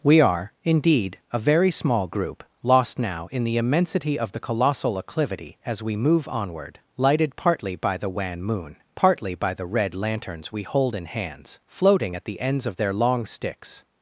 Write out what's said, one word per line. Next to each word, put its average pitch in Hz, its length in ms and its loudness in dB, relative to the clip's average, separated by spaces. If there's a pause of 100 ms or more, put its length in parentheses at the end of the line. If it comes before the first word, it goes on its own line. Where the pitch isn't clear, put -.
We 151 160 8
are, 95 320 4 (120)
indeed, 147 560 2 (120)
a 120 60 -2
very 151 320 4
small 117 380 0
group, 85 360 -4 (200)
lost 127 340 4
now 87 340 -4
in 123 120 -2
the 117 140 0
immensity 147 600 0
of 113 140 -4
the - 80 -8
colossal 120 580 0
acclivity - 680 -4
as 110 200 -6
we 110 120 -2
move 143 320 2
onward, 87 520 -8 (180)
lighted 143 380 2
partly 104 400 0
by 95 220 -2
the 98 120 -4
wan 90 320 -4
moon, 92 360 -4 (180)
partly 110 400 2
by 92 180 -2
the 87 140 -6
red 98 260 0
lanterns 95 580 -6
we 107 120 -6
hold 127 320 0
in 90 100 -6
hands, 82 640 -8
floating 180 500 2
at 87 120 -8
the 104 140 -8
ends 131 240 -2
of 104 120 -4
their 98 180 0
long 120 320 0
sticks. - 580 -8 (180)